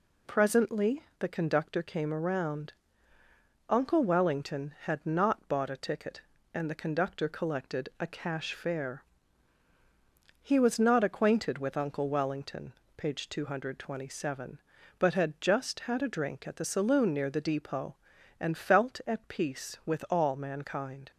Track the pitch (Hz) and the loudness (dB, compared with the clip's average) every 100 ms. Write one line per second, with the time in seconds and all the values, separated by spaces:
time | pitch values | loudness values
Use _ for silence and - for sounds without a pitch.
0 | _ _ - - 208 233 233 214 208 277 | _ _ -4 2 4 4 2 0 0 0
1 | _ _ 180 - 160 151 156 175 170 170 | _ _ -6 -2 2 0 0 -6 -4 -4
2 | 151 156 170 190 160 151 151 _ _ _ | -2 -2 -2 -2 -2 -4 -10 _ _ _
3 | _ _ _ _ _ _ - 220 269 330 | _ _ _ _ _ _ 0 0 4 2
4 | 220 175 180 139 143 147 143 - - 151 | 4 4 4 0 -4 -6 -6 -8 -4 -2
5 | 160 160 208 - _ 139 135 135 - 151 | 0 2 2 0 _ -2 -2 -6 -6 -6
6 | - - _ _ _ 165 160 151 165 156 | -8 -14 _ _ _ -6 -4 -4 -2 0
7 | 190 - 156 - 165 143 - 131 143 _ | 0 0 -4 -2 -2 -2 -4 -6 -6 _
8 | 165 - 175 160 - - 170 170 131 135 | -8 -6 -6 -4 -6 -6 -4 -4 -4 -8
9 | _ _ _ _ _ _ _ _ _ _ | _ _ _ _ _ _ _ _ _ _
10 | _ _ _ _ - 277 240 - 226 240 | _ _ _ _ 2 4 4 6 4 6
11 | 202 - 214 220 - 135 135 147 143 - | 2 4 4 4 2 -2 -2 -2 -2 -2
12 | 143 143 135 139 139 147 143 - _ - | 0 0 0 -2 -8 -10 -12 -16 _ -6
13 | 156 135 - - 147 139 131 131 - 135 | -4 -4 -8 -6 -6 -6 -8 -10 -10 -10
14 | 135 - 151 135 127 139 _ _ - _ | -10 -6 -6 -6 -10 -14 _ _ -20 _
15 | 185 180 160 - - 220 - - - 247 | 2 4 0 0 2 4 2 -8 -4 -2
16 | 277 - 147 139 160 - 160 196 214 285 | -2 -2 -4 -4 -12 -6 -2 0 4 4
17 | 220 143 139 147 147 151 - 135 139 - | 4 2 0 0 0 -2 -2 -6 -6 -12
18 | _ _ - _ 165 160 - 190 247 - | _ _ -20 _ -4 -4 6 6 6 -6
19 | - 220 _ - 156 131 - - - 156 | -6 -6 _ -4 -2 -4 -12 -10 -4 -4
20 | - 175 151 135 139 139 143 147 135 135 | 0 2 2 0 -6 -8 -6 -8 -8 -12
21 | 135 | -18